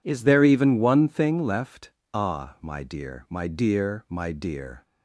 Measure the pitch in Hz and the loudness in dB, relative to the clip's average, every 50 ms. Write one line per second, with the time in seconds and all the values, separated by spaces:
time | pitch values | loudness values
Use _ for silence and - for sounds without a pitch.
0 | _ 180 151 123 113 139 139 143 143 143 139 123 139 139 127 107 110 120 131 147 | _ -6 -8 0 4 4 6 6 6 6 6 6 4 2 4 4 4 4 6 4
1 | 156 147 _ - 156 151 160 175 160 113 95 110 131 - - - - _ _ _ | 4 4 _ -2 -2 0 0 -2 -2 -2 -4 -4 -6 -8 -14 -20 -20 _ _ _
2 | _ _ - 107 104 95 82 73 69 67 - _ - 80 73 71 69 65 - 73 | _ _ -6 -4 -4 -4 -4 -6 -10 -14 -18 _ -14 -12 -10 -10 -12 -12 -12 -12
3 | 69 65 65 64 - _ 82 90 87 85 80 80 123 107 101 101 98 101 104 107 | -12 -12 -14 -16 -14 _ -10 -8 -8 -8 -4 -2 0 0 0 0 -2 -2 -6 -8
4 | _ _ 87 87 87 85 82 73 71 90 76 69 67 65 62 64 _ _ _ _ | _ _ -10 -8 -6 -8 -8 -8 -8 -8 -8 -8 -12 -14 -18 -20 _ _ _ _